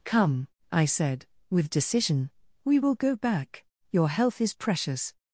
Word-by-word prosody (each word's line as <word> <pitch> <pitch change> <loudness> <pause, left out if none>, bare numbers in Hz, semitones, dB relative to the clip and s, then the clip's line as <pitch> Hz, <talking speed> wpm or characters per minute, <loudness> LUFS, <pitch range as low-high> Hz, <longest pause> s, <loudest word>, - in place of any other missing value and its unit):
"Come," 145 - +2 0.2
I 165 -2 +4
said, 140 -2 0 0.2
with 175 -5 +1
decision, 150 - +1 0.3
"we 285 0 +4
will 275 -1 +2
go 270 0 +1
back; 210 - -3 0.3
your 165 -5 +3
health 240 +7 +1
is 220 -3 +1
precious. 150 - -2
175 Hz, 145 wpm, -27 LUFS, 145-235 Hz, 0.3 s, I